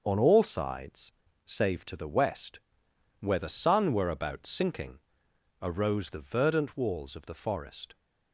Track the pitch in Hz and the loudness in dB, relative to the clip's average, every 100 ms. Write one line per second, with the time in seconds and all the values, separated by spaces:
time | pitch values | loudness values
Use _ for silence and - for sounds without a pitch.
0 | 104 98 131 214 - - 69 65 67 - | 0 4 8 6 6 -2 -4 -6 -10 -16
1 | - _ _ _ - - 101 87 - 85 | -20 _ _ _ -12 0 0 0 -6 -10
2 | 78 90 131 - - - _ _ _ _ | 0 2 2 0 -10 -16 _ _ _ _
3 | _ _ 101 92 - - 160 202 196 104 | _ _ 0 0 0 0 4 4 4 2
4 | 90 73 76 69 - - 185 - 67 65 | 0 0 -4 -6 -8 -2 -2 -2 -10 -12
5 | _ _ _ _ _ _ 90 85 104 104 | _ _ _ _ _ _ -4 0 0 0
6 | 92 80 71 117 151 156 143 - 117 85 | -2 -10 -4 0 2 2 -2 -2 -2 -2
7 | 69 - - 82 117 95 69 - - - | -8 -12 -12 -8 -4 -4 -6 -14 -18 -20
8 | _ _ _ | _ _ _